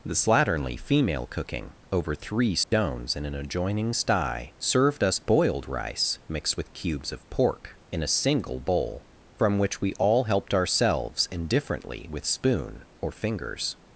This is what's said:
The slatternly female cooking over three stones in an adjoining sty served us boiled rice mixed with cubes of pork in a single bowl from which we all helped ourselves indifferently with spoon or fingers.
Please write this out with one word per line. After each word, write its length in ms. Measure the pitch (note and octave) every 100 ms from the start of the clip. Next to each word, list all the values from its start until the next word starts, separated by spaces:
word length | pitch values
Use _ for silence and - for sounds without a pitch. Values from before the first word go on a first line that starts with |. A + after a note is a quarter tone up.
The 120 | -
slatternly 640 | F2 - A#2+ D3 D#2+ C2+ B1
female 480 | - C#3+ A2+ C#2+ A#1+
cooking 460 | - - A#1+ G1+ - -
over 240 | F#2 D#2
three 400 | D2+ - G#2+ A#2+
stones 600 | E2 - G#2+ F#2 B1 A#1
in 80 | -
an 120 | D2
adjoining 580 | C#2+ C#2+ F2+ F#2 G#2 A2+
sty 640 | A#2+ - G2 D2+ A#1 - -
served 460 | - B2+ C#3 C#3
us 160 | G2 -
boiled 480 | - A#2+ D#3 C#2 C2
rice 520 | B1+ G#1+ - - - -
mixed 300 | D#2 - -
with 160 | -
cubes 400 | - F2+ D2 -
of 160 | - -
pork 500 | - A#2+ - - - -
in 100 | F2
a 140 | D2+ -
single 440 | - D3 - B1+
bowl 480 | C2+ F2+ A#1 G#1 - - - -
from 220 | G#2+ G2+
which 240 | G2+ -
we 100 | G2 -
all 240 | G2+ A#2+
helped 300 | A2 G2 -
ourselves 760 | G2 F2+ - A#2 D2 A#1 - -
indifferently 760 | F2 E2 C3+ - C2+ G1+ A1+ D2
with 140 | D2+
spoon 600 | - - C3 G2+ A1+ A1 - -
or 100 | F2
fingers. 680 | - G#2+ G#2+ A#1 G#1 - - -